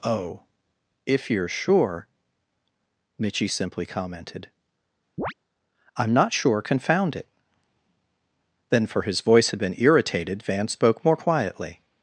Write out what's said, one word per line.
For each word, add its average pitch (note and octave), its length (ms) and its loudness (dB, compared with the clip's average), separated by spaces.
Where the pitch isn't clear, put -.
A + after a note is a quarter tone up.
"Oh G2+ 400 -4
if C3+ 240 -2
you're F#2+ 180 0
sure!" A#2 600 0
Mitchy G#2+ 280 -2
simply F#2 380 -6
commented. F2+ 640 -10
"I'm A2+ 160 0
not F3+ 180 4
sure, G#2+ 300 0
confound D#3+ 520 0
it!" - 140 -10
Then A2+ 180 2
for G2+ 160 -4
his F#2 200 -4
voice A2+ 300 6
had G2+ 80 -6
been F#2 180 -2
irritated G#2+ 640 2
Van G2+ 260 -4
spoke - 380 0
more D#3+ 100 4
quietly. G#2 680 -2